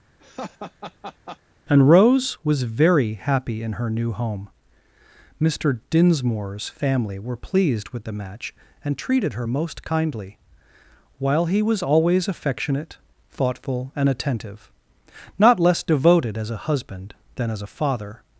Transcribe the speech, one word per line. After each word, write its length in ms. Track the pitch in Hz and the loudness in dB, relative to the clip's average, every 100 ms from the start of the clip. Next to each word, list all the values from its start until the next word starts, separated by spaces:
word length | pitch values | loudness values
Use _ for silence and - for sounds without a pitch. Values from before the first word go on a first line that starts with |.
| _ _ _ - 226 _ 196 _ 190 _ 196 _ - - _ _ - | _ _ _ -14 -14 _ -16 _ -18 _ -18 _ -20 -20 _ _ 2
And 200 | 143 135 | 4 8
Rose 480 | 175 226 262 262 - | 6 6 2 -2 -6
was 180 | 151 147 | -4 -2
very 520 | 123 113 165 170 113 107 | -2 2 2 2 0 -4
happy 460 | - 135 127 110 | -2 -2 -2 -6
in 120 | 113 | -6
her 160 | 104 117 | -4 -4
new 220 | 113 117 | -2 -4
home. 360 | 98 117 101 101 _ _ _ _ _ _ _ - _ | -4 -4 -6 -10 _ _ _ _ _ _ _ -20 _
Mister 400 | 160 - 151 120 _ | -2 2 -2 -2 _
Dinsmore's 800 | 160 175 151 123 110 98 104 - | 4 4 4 0 -2 -6 -8 -12
family 500 | - 139 131 107 98 | -4 -2 0 -2 -6
were 160 | 113 120 | -8 -10
pleased 540 | - 190 180 113 - | -2 0 2 0 -4
with 140 | 120 | -10
the 80 | 110 | -8
match 420 | 104 98 98 - _ _ _ | -8 -10 -12 -14 _ _ _
and 140 | 143 139 | -6 -4
treated 360 | - 262 185 | 0 0 0
her 120 | 104 | -4
most 400 | 117 131 165 - | -4 -2 -4 -8
kindly, 540 | - 160 160 117 95 - _ _ _ _ _ _ _ _ | -4 -2 -2 -4 -10 -16 _ _ _ _ _ _ _ _
while 280 | 135 147 170 | 0 2 2
he 160 | 202 | 2
was 200 | 214 214 | 2 0
always 460 | 139 156 165 185 185 | 4 4 4 2 0
affectionate, 680 | - 143 127 - 139 156 - _ _ _ | -4 -4 -2 -2 -2 -4 -16 _ _ _
thoughtful, 580 | - 127 127 - 127 131 - | -2 -2 -2 -4 -4 -4 0
and 120 | 139 | 0
attentive; 640 | 127 - 117 107 104 - _ _ _ _ - - - | 0 -2 -4 -6 -14 -20 _ _ _ _ -20 -20 4
not 200 | 220 202 | 4 6
less 220 | 170 175 | 4 2
devoted 560 | - 147 156 175 110 107 | 0 4 6 4 2 -6
as 140 | 107 | -6
a 180 | 107 - | -6 -2
husband 460 | 143 - 92 98 - _ - | -4 -4 -12 -12 -18 _ -6
than 140 | 117 | -4
as 140 | 107 | -4
a 100 | 101 | -8
father. 480 | - 147 120 104 107 _ | -4 -2 -2 -8 -14 _